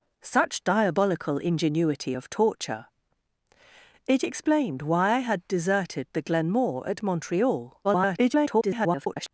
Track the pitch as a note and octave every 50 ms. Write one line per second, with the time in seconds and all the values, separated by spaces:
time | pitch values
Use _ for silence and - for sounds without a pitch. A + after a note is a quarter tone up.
0 | _ _ _ _ - - - B3 - - - - _ F#3 F#3+ A3 A3 F#3 D3+ F#3+
1 | G3+ G3 F3 - - E3 C#3+ C#3 - F3 E3+ D3+ F3 D#3 D3+ E3 E3+ D#3 C#3+ -
2 | - C3+ B2+ B2+ - - - - A3 A3 - _ - - A2+ A2 A2+ _ _ _
3 | _ _ _ _ _ _ _ _ _ _ _ _ _ - - - - - _ _
4 | _ - C4+ B3+ - - - - _ D#4 D4+ D4+ C#4 G3 C3+ C3 D3 D3+ E3 F3
5 | F#3 G3+ A3+ C4 B3+ A#3+ G#3+ F#3 _ - G3 F3+ D#3+ F#3+ G3 G3+ F#3 - - C#3+
6 | B2+ _ - D#3+ D3 - E3 E3 D#3+ E3 G3 B3 C4 G3 C3 B2+ - - G3+ -
7 | G#3+ G3 F3+ E3 - - - F3+ A#3 C4 F#3+ B2+ A#2+ A#2+ - _ _ G3 G3+ F3+
8 | G#3 G3 F3+ - B3 B3 - D4 D4+ C#4+ - A3 A3+ G#3 F#3+ A#3+ G#3+ E3+ F3 C#3
9 | - - - D#3 - -